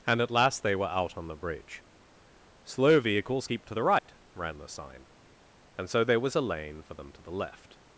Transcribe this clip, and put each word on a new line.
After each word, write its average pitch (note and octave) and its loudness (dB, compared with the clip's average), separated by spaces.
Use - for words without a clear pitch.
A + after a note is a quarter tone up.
And A#2 2
at A#2 0
last A#2+ 2
they G2+ 2
were F#2+ 0
out F2 0
on E2+ -8
the D#2+ -8
bridge. D#2 -10
"Slow D3 6
vehicles A2+ 0
keep A#2 -6
to - -14
the A2 -2
right," F3+ 2
ran D#2+ -6
the D2 -16
sign, C2+ -16
and F#2 -6
so A#2 2
there A#2 4
was C3 -2
a D3+ 2
lane D#2 -6
for - -16
them C#2 -16
to - -20
the D#2+ -14
left. - -8